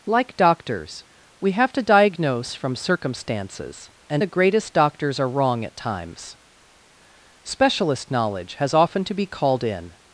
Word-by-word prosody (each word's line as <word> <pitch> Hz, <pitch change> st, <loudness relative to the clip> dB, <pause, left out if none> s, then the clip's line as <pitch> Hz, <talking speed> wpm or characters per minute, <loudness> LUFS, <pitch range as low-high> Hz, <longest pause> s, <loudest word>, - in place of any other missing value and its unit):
Like 240 Hz, +4 st, +1 dB
doctors, 170 Hz, -, +1 dB, 0.4 s
we 195 Hz, -, +1 dB
have 250 Hz, +6 st, +2 dB
to 270 Hz, -, -2 dB
diagnose 175 Hz, -, +3 dB
from 135 Hz, -2 st, -5 dB
circumstances 120 Hz, -, -5 dB, 0.2 s
and 150 Hz, 0 st, 0 dB
the 205 Hz, -, +1 dB
greatest 190 Hz, +4 st, +1 dB
doctors 150 Hz, -3 st, +1 dB
are 130 Hz, -2 st, 0 dB
wrong 125 Hz, -4 st, 0 dB
at -, -, -12 dB
times. 90 Hz, -7 st, -9 dB, 1.1 s
Specialist 155 Hz, -, +1 dB
knowledge 105 Hz, -8 st, -3 dB
has 140 Hz, +1 st, -2 dB
often 170 Hz, +5 st, +4 dB
to 210 Hz, -, -6 dB
be 200 Hz, -1 st, -3 dB
called 135 Hz, -6 st, 0 dB
in. 90 Hz, -7 st, -6 dB
145 Hz, 140 wpm, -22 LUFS, 120-190 Hz, 1.1 s, often